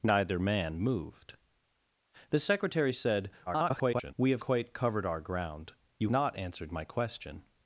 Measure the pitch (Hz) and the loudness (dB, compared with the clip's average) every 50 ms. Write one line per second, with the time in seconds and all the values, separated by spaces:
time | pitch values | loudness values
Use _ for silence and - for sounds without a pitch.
0 | - 110 101 101 98 87 95 87 92 101 104 101 85 80 80 82 101 127 127 92 | 4 4 4 4 4 2 0 0 2 2 2 0 0 -2 -4 -2 -2 0 0 -2
1 | 78 82 - - - - - _ _ _ _ _ _ _ _ _ _ _ _ _ | -4 -8 -12 -18 -20 -20 -20 _ _ _ _ _ _ _ _ _ _ _ _ _
2 | _ _ _ - - _ - 151 - - 202 202 208 180 - 165 147 135 123 - | _ _ _ -20 -4 _ 0 0 2 2 0 0 0 -2 0 2 2 2 0 0
3 | - 120 107 101 98 101 - - - 90 90 156 165 170 131 - 139 127 120 - | 0 2 2 2 0 -4 -12 -10 -6 -4 -2 0 0 0 0 0 2 4 4 2
4 | - - - - 127 131 131 113 - - 127 120 117 - _ - 127 120 107 107 | 0 -2 0 2 2 4 4 2 2 0 0 0 0 -4 _ 0 0 2 2 2
5 | 95 92 82 80 78 87 92 90 87 80 78 76 82 - - _ _ _ _ _ | 0 0 -2 -2 -4 -4 -2 -2 -2 -4 -6 -10 -12 -16 -18 _ _ _ _ _
6 | 107 104 123 135 143 135 - - 95 90 - - 85 78 85 80 78 - - - | 0 2 2 2 2 0 -2 -4 -8 -8 -6 -8 -8 -6 -6 -6 -6 -4 -2 -2
7 | 120 110 - - - 78 76 78 - _ _ _ _ | -2 -2 -4 -10 -12 -12 -14 -14 -18 _ _ _ _